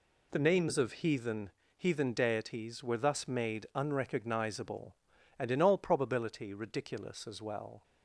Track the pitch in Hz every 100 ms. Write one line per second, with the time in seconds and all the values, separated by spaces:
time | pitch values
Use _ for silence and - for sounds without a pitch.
0 | _ _ _ 160 147 185 160 147 120 -
1 | 170 139 117 110 98 _ _ _ 180 151
2 | 131 117 120 110 - 120 113 117 120 117
3 | 143 143 - 127 113 110 - 143 147 139
4 | 123 135 110 113 110 98 101 104 - _
5 | _ _ - - 120 131 180 190 - 156
6 | 127 123 113 - 107 101 107 107 - 110
7 | 101 - - 101 110 104 107 113 _ _